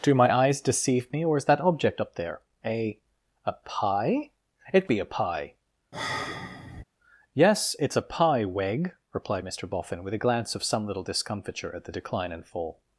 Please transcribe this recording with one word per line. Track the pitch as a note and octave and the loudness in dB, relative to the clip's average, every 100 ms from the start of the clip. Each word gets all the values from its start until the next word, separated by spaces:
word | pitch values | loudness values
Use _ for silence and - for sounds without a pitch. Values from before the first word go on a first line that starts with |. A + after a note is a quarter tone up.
DO | - | 6
my | C3+ B2 | 6 6
eyes | A#2+ C3+ C#3+ | 6 4 4
deceive | - - - B2+ - | 0 0 2 0 0
me, | D3 | -2
or | E3 D3 | 0 2
is | |
that | - D3 | 2 4
object | F3 D#3 G#2 - | 4 2 0 0
up | - | -6
there | - E2+ - _ _ | -4 -6 -8 _ _
a | A2+ A2+ A2+ - _ _ _ _ | -4 -2 -2 -6 _ _ _ _
a | - | -8
pie? | - - - G#2 G2+ B2+ C4 - _ _ _ - | -8 -10 -2 0 0 0 -2 -4 _ _ _ 0
It | F#3+ F#3+ | 0 2
be | G#2+ | -2
a | F2 | 0
pie.' | - G2 E2 D2 _ _ _ _ - - - - - - - - - - _ _ _ _ | -2 -2 -2 -6 _ _ _ _ -10 -6 -6 -6 -10 -12 -14 -14 -16 -16 _ _ _ _
'Yes, | C3 F3+ G#3+ - - | 4 6 6 0 -2
it's | C3+ B2 | 0 0
a | |
pie, | - - E3 C3 | -2 2 4 4
Wegg,' | G2+ F#2+ F#2+ A#2+ F3+ _ _ | 2 0 0 0 -4 _ _
replied | - - F#2+ | -8 -4 -4
Mister | F#2 - F2+ | -4 -8 -6
Boffin, | F#2+ - F2 | -6 -6 -8
with | F#2+ | -6
a | G#2 | -2
glance | B2 A#2+ A2 | 0 0 -2
of | G#2 | -6
some | - A2+ | -2 -2
little | G#2 F#2+ | -2 -6
discomfiture | F#2 G2 - G#2 - - E2+ | -4 -4 -4 -6 -6 -8 -8
at | F2 | -10
the | - | -10
Decline | F#2 - G#2+ F2+ | -10 -6 -4 -4
and | E2+ | -8
Fall. | - F2+ E2 - _ | -10 -8 -8 -10 _